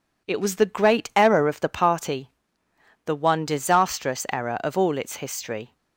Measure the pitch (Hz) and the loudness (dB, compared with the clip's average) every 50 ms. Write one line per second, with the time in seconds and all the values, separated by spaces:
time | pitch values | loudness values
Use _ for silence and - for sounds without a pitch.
0 | _ _ _ _ _ - 185 - 190 208 185 - 214 190 - - 202 214 233 233 | _ _ _ _ _ -8 -6 -4 -4 -4 0 0 -2 -2 0 2 4 4 4 2
1 | - - _ 202 208 226 214 160 147 151 147 - - 156 - - 180 175 170 165 | -2 -2 _ 4 6 6 6 6 4 2 0 -2 -6 -6 -2 2 2 2 2 0
2 | - - 143 131 135 _ _ _ _ _ _ _ _ _ _ _ _ _ _ _ | -4 -6 -6 -8 -8 _ _ _ _ _ _ _ _ _ _ _ _ _ _ _
3 | _ - 156 143 147 160 160 160 156 151 156 143 - - 175 180 190 - - - | _ -6 -4 0 2 0 2 0 -2 -4 -4 -4 2 4 4 4 4 2 -2 -4
4 | - 139 127 - - - - 127 120 117 117 - - - - 190 190 175 147 135 | -4 -4 -4 -4 -6 -6 -6 -4 -4 -4 -4 -4 -6 -4 0 0 0 0 0 -4
5 | - - - - 147 135 - - - - 117 107 117 _ _ _ _ _ _ | -6 -8 -10 -12 -10 -10 -10 -10 -8 -8 -8 -10 -10 _ _ _ _ _ _